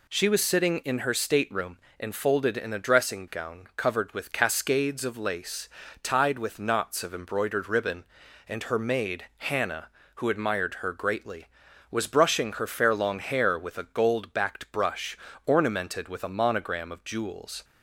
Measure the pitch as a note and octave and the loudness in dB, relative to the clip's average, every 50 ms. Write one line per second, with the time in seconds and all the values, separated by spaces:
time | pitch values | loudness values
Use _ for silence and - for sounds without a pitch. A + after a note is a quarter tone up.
0 | _ _ - - G3 G#3 G#3 G3 - - - F3+ F3 F3 E3+ E3+ _ C#3 B2+ B2 | _ _ 0 2 4 4 4 4 2 2 2 4 4 2 2 0 _ -2 -2 0
1 | A#2 B2+ A#2+ - - - D#3 C#3+ C#3 - G2+ F#2+ F2+ F2+ F2 _ _ _ _ _ | 0 0 0 0 2 4 4 2 2 2 -4 -6 -6 -6 -10 _ _ _ _ _
2 | A2+ A2 G#2 - - C#3 C#3+ C#3+ C3+ B2 G#2 A#2 - A2+ G#2+ G2+ F#2 B2 B2+ B2+ | -8 -8 -8 0 2 4 4 4 4 2 0 0 -6 -6 -6 -4 2 6 6 6
3 | A#2 - G#2+ G2 F#2+ F2 - E2+ E2 E2 E2+ F2+ F#2 - _ - - B2+ A2 A2+ | 6 4 -6 -8 -10 -10 -8 -8 -8 -8 -12 -14 -18 -12 _ 0 0 2 2 2
4 | G2+ - - G2 - - - - A#2+ A2+ - - - - C3 C3+ C#3 C#3+ C#3 C3 | -2 -2 -6 -10 -8 -6 2 2 4 4 4 0 2 2 2 2 2 0 -4 -4
5 | B2+ B2+ A#2 A#2 G#2+ G2+ F2+ F2 F2 - - - - - - - - - - - | -6 -6 -6 -2 -4 -2 -4 -4 -8 -8 -10 -10 -10 -12 -16 -18 -18 -18 -18 -12
6 | - - C3 C3 C#3 C#3+ C#3 B2 A2+ G#2 - - G#2 A2 A2+ A2 - - - - | -4 2 4 4 4 4 2 0 -4 -6 -4 -4 0 2 2 2 0 -2 -6 -8
7 | - F2 F2+ F2+ F2+ - G2+ G2 G#2 G#2+ G#2+ G#2 F#2 F#2+ G#2+ A#2 A2 G2+ F2 F2 | -8 -8 -10 -10 -8 -2 0 0 0 2 0 -2 -2 0 0 0 0 0 -6 -6
8 | - _ _ - - - - - _ - G#2+ A2+ - - B2 A2 A2+ A#2 B2+ C3 | -12 _ _ -20 -20 -20 -20 -20 _ -10 -8 -8 -4 -2 -2 0 0 0 0 0
9 | A2 F#2+ F2+ F2 - - _ _ - - C#3 C3+ A#2+ F#2 D#2+ D#2 - - _ - | 0 -2 -4 -8 -10 -20 _ _ -6 -4 -2 -2 -2 -2 -4 -10 -12 -16 _ -20
10 | - _ _ - B2+ A#2 G#2 G2+ G#2+ G#2+ G#2+ G2 F#2 E2+ - - - F#2 E2+ - | -20 _ _ -4 -2 -2 0 0 0 0 0 0 0 -2 -4 -6 -6 -6 -6 -2
11 | - G2+ G#2+ - _ G#2 F#2 E2 - _ _ _ - - - - - _ - A#2 | -2 -2 -2 -2 _ -12 -14 -14 -14 _ _ _ -20 -20 -20 -20 -16 _ -2 -2
12 | G#2+ - - C#3+ E3 E3 - - C3 A2 G2+ - A2+ - - - A#2+ A#2 A2 G#2 | -2 2 4 4 6 6 4 0 -2 -2 -2 -6 -6 -6 0 4 4 4 4 4
13 | G2+ G2+ G2 F#2+ - - C#3 C3 A#2+ G2+ F2 E2 F2 F2 - F#2 F2 _ _ A#2+ | 2 0 0 -2 -4 -4 0 2 2 2 2 0 -4 -8 -8 -8 -12 _ _ 4
14 | A2+ A2+ A#2 A2+ F#2+ F2 _ A2 G2+ G2 - - - _ - G#2 G2+ F2 - - | 4 4 4 2 -4 -4 _ -2 -2 -2 -4 -10 -16 _ -2 0 0 0 0 -4
15 | - - - - - - - - _ - C#3 E3 D#3+ B2 G#2 F#2+ F2+ F2+ - F#2+ | -8 -10 -10 -12 -18 -20 -20 -6 _ 4 4 4 4 4 0 -2 -4 -4 -6 -8
16 | E2+ - F2+ F2+ - F#2 F#2+ G2+ A#2 A#2+ A2+ G#2 F#2+ - F2 E2+ E2 E2+ E2+ - | -6 -6 -8 -6 -6 -6 0 2 2 2 2 0 -2 -4 -6 -6 -6 -8 -12 -12
17 | _ - A2 A2+ A2 F#2+ F2+ F2+ E2+ - - - - _ _ _ | _ -6 -6 -4 -4 -6 -8 -10 -12 -12 -12 -12 -14 _ _ _